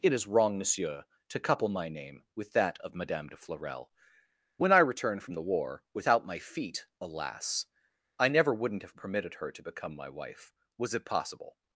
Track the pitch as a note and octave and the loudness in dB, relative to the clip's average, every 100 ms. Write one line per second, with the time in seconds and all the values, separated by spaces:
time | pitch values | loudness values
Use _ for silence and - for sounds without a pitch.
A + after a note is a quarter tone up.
0 | F#3 B2+ G2+ A2 G#2+ G2 G2 - E2 C#2+ | 4 2 4 4 4 2 0 0 -2 -4
1 | - _ _ - - D3 G#2+ F#2+ E2 D#2 | -12 _ _ -6 0 2 2 0 -4 -8
2 | C#2 C#2+ _ - G#2 A#2 F#2 - F#2 F2+ | -12 -16 _ -10 2 4 4 0 -10 -6
3 | F2 E2 D2 C#2+ - D2+ D2 B1+ B1 _ | -4 -4 -6 -14 -10 -8 -6 -8 -12 _
4 | _ _ _ _ _ - F#3 F#3+ D3 A#2+ | _ _ _ _ _ 0 8 8 8 2
5 | A#2+ G2 - E2 E2+ F2+ C2 D2 _ G2+ | -2 -2 -6 -6 0 0 0 -8 _ -2
6 | C3 A#2 - - - - G#2+ - - _ | 4 4 2 -10 -8 -8 -6 -8 -12 _
7 | F2 D#2 C#2+ G#1+ - - - _ _ _ | -8 -6 -6 -6 -4 -4 -4 _ _ _
8 | _ - B2+ D3 D3+ A2 A#2 G2+ - - | _ 0 4 6 4 2 -2 -4 -8 -14
9 | G2 G2+ F2 - D2+ - E2 - E2+ D2 | -4 -4 -4 -8 -10 -8 -12 -10 -10 -10
10 | C#2 C#2 C#2 - - _ _ - A#2+ A2+ | -12 -10 -12 -12 -20 _ _ -6 -4 -4
11 | - G2 - - - _ _ | -2 -2 -2 -10 -16 _ _